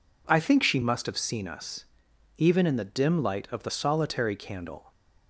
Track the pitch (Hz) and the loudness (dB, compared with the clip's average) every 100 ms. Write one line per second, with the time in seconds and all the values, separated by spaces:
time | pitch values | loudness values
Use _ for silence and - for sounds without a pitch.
0 | _ _ - 160 156 277 - 139 120 120 | _ _ 2 2 6 4 4 2 0 -2
1 | - - - 117 92 78 - - - _ | -4 -6 -6 -6 -6 -10 -12 -14 -18 _
2 | _ _ _ - 160 180 175 127 98 - | _ _ _ 2 4 4 2 0 -4 0
3 | 139 175 110 98 - 117 - - 147 156 | 2 2 0 -2 -6 -8 -6 -4 -2 0
4 | 151 - 113 101 - 98 85 76 - _ | -2 -2 -2 -2 -8 -10 -10 -14 -18 _
5 | _ _ | _ _